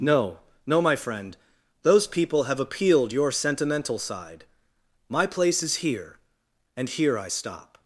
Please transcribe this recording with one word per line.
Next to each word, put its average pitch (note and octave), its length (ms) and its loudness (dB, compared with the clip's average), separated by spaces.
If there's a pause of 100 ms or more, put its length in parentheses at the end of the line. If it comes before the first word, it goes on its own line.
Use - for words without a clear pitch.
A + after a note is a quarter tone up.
No, B2+ 360 2 (260)
no, D#3 160 4
my D#3 140 4
friend; G2+ 420 -10 (460)
those G3+ 240 6
people D#3 380 0
have C3 140 -2
appealed C3+ 540 2
your C3+ 220 0
sentimental D3 640 -2
side. E2 460 -12 (640)
My E3 180 2
place F3 340 0
is D#3 220 -4
here, G#2 380 -6 (560)
and B2+ 120 -4
here C#3+ 300 0
I F#2+ 100 -10
stop." - 480 -10 (100)